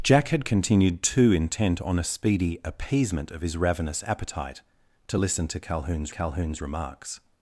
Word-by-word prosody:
Jack 140 +1 +6
had 160 -4 +1
continued 95 -4 +3
too 120 +4 +6
intent 85 +2 +1
on 95 -3 -1
a - - -1
speedy 90 -3 0
appeasement 95 - -2
of 80 - -12
his 85 -1 -3
ravenous 85 -3 -1
appetite - - -6 0.5
to - - -1
listen 95 -3 +1
to - - -6
Calhoun's 75 -3 -5
Calhoun's 80 -2 -5
remarks. 75 -2 -8
90 Hz, 155 wpm, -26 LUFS, 80-100 Hz, 0.5 s, Jack